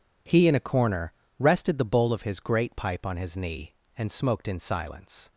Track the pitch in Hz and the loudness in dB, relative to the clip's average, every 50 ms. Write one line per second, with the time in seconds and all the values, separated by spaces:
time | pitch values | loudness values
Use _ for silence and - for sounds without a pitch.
0 | _ _ _ _ _ - - 170 175 165 147 123 _ - - 127 120 113 98 85 | _ _ _ _ _ 4 4 6 6 6 4 2 _ 0 2 2 2 2 2 -2
1 | 82 80 _ _ _ _ _ _ 123 147 180 180 - - 160 131 123 101 - 120 | -4 -6 _ _ _ _ _ _ 4 4 4 4 2 -2 0 0 0 2 4 2
2 | 117 117 117 101 - 107 98 - _ - 117 110 120 120 _ - - 98 90 - | 4 2 0 -2 -2 -6 -6 -6 _ 0 0 0 0 -2 _ -6 -4 -4 -4 -4
3 | - 98 90 85 92 87 82 95 92 85 82 69 73 - _ _ _ _ _ - | -6 -6 -6 -4 -6 -6 -6 -6 -6 -6 -6 -8 -10 -14 _ _ _ _ _ -6
4 | 113 104 - - 139 131 113 - - 110 95 87 - - 104 85 80 73 73 - | -6 -4 -4 -2 0 -2 -2 -2 -4 -6 -6 -4 -4 -4 -4 -4 -4 -8 -12 -16
5 | - - - - - - _ | -14 -12 -12 -12 -12 -14 _